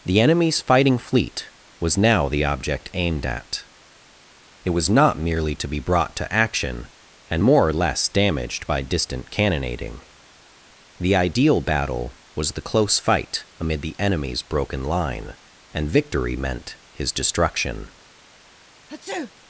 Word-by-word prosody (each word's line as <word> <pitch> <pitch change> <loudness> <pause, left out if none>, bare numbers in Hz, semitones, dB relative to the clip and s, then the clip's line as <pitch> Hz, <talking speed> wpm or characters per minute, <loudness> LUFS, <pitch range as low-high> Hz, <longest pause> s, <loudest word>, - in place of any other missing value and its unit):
The 95 +4 +3
enemy's 160 +6 +4
fighting 130 0 +5
fleet - - -2 0.3
was 85 -1 +3
now 100 -7 +4
the 75 +1 0
object 70 -3 -3
aimed 85 -5 -1
at. 60 -2 -5 1.0
It 90 - 0
was 85 0 +3
not 140 - +5
merely 80 -1 -2
to - - -5
be 75 +1 -5
brought - - 0
to - - -5
action, 100 - 0 0.4
and - - 0
more - - +6
or 80 - -1
less 80 -2 +2
damaged 85 -12 0
by 70 -3 -1
distant 65 -1 -3
cannonading. 70 -13 -2 1.0
The 95 +2 +3
ideal 120 +12 +3
battle 65 -5 -2 0.2
was - - 0
the - - -9
close 105 -2 +3
fight - - 0
amid 80 -3 -3
the 80 - -8
enemy's 75 -11 -1
broken 65 -1 -4
line, 85 +3 -4 0.4
and 75 -1 -3
victory 60 -4 0
meant 65 -2 -7 0.2
his - - -2
destruction. - - 0
80 Hz, 135 wpm, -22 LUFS, 70-100 Hz, 1.0 s, more